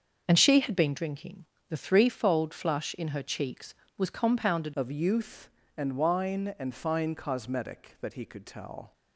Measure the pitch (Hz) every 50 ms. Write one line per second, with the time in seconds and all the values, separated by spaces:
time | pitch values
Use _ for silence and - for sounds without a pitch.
0 | _ _ _ _ _ - 170 - - - 277 277 254 - 190 - 160 143 143 -
1 | 170 151 147 - - - - - - _ _ _ _ _ 165 - - - 190 196
2 | 233 247 - - - 202 170 156 160 156 - - - 165 151 147 - - - -
3 | 170 156 143 147 131 - - - 147 131 123 - - - - _ _ _ _ -
4 | 190 - - - - 226 247 233 - 202 170 165 156 151 143 143 127 120 147 147
5 | 165 180 214 233 214 - - - - - _ _ _ _ _ - 143 139 131 131
6 | 151 170 175 185 190 190 190 196 196 202 196 - 135 131 127 - - 160 160 165
7 | 160 160 160 - - 151 131 127 110 117 127 127 104 98 92 _ - - - _
8 | - 107 - 127 113 _ - 101 98 - - - 95 98 - 92 95 104 _ _
9 | _ _ _